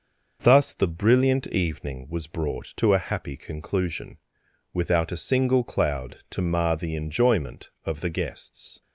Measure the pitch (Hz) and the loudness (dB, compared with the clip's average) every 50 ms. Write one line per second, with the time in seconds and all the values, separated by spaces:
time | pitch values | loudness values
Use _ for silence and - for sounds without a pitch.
0 | _ _ _ _ _ _ _ _ - 123 127 143 139 - - - 98 87 82 87 | _ _ _ _ _ _ _ _ 6 6 6 6 6 2 0 0 -2 -2 0 0
1 | 98 110 123 127 131 135 131 135 - - - 92 90 82 78 - - 71 65 65 | 4 4 6 6 6 2 2 0 -2 -2 0 0 0 0 -2 -4 -6 -6 -6 -6
2 | 65 73 82 85 80 - - 82 78 73 65 62 - - - - - 107 98 92 | -8 -6 -6 -6 -6 -4 -4 -2 -2 -2 -2 -4 -8 -12 -4 0 2 4 4 2
3 | - - 107 92 _ - 69 - - - 80 78 78 - - 95 92 85 - - | 2 -2 -6 -4 _ -8 -10 -10 -8 -8 -8 -8 -4 -2 0 0 0 0 -4 -6
4 | 53 50 - _ _ _ _ _ _ _ _ _ _ _ - 90 85 - 90 85 | -10 -12 -16 _ _ _ _ _ _ _ _ _ _ _ -2 -2 0 2 2 2
5 | 82 - - - - - 127 127 131 123 131 127 117 - - - 87 76 71 67 | 2 0 -4 -4 0 0 2 2 2 4 2 2 2 0 0 0 0 0 0 -4
6 | 65 64 - - _ _ - - 92 85 85 85 85 82 82 80 87 82 80 78 | -6 -8 -12 -18 _ _ -4 -2 -2 0 0 2 2 0 0 0 -2 -4 -2 -4
7 | 78 78 - - 117 127 117 87 71 62 62 - - - _ _ _ 82 78 73 | -4 -4 0 2 2 4 4 2 -2 -6 -10 -14 -18 -20 _ _ _ -6 -6 -4
8 | - 87 82 - 82 67 - - - - _ - - - - - _ _ | -4 -4 -2 -2 -4 -4 -6 -12 -16 -16 _ -12 -12 -12 -12 -14 _ _